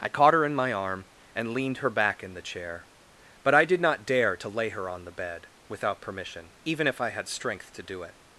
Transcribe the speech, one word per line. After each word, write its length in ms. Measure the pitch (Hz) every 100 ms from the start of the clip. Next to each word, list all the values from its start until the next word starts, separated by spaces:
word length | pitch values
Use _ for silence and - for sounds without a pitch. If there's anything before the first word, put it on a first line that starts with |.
I 80 | -
caught 240 | - 147
her 100 | 160
in 120 | 147
my 180 | 143 127
arm, 320 | 104 95 95 95 - -
and 180 | - 117
leaned 240 | 120 135 127
her 120 | 131
back 340 | 110 104 -
in 100 | 95
the 80 | 90
chair, 460 | - 90 87 85 - - - - - -
but 100 | 135
I 100 | 143
did 140 | 165 180
not 260 | 170 147
dare 300 | 107 127 110 90
to 120 | 110
lay 220 | 107 113
her 200 | 101 92
on 140 | 90
the 80 | 87
bed, 360 | 87 90 82 - - -
without 340 | 107 107 98
permission, 500 | - 95 90 87 85 -
even 240 | 160 156 151
if 120 | -
I 100 | 117
had 180 | 104 95
strength 440 | - 127 98 -
to 80 | -
do 200 | 95 92
it. 140 | 85 - -